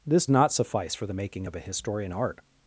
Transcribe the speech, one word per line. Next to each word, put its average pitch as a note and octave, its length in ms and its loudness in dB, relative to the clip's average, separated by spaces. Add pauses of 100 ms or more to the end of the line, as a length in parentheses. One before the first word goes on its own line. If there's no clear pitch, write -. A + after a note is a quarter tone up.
This D#3 220 4
not C3+ 240 6
suffice G#2 420 -2
for - 120 -6
the F#2+ 80 -6
making F#2+ 320 -6
of F2 100 -8
a E2+ 60 -8
historian G#2 540 -6
art. G2+ 260 -4 (260)